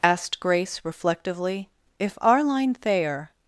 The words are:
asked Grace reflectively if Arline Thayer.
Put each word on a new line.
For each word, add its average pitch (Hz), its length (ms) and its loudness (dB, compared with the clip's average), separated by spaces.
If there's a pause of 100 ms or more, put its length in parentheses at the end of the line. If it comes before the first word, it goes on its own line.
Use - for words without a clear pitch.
asked 175 360 0
Grace 180 440 -2
reflectively 180 840 -4 (300)
if 196 220 -4
Arline 269 520 2
Thayer. 156 600 -2 (140)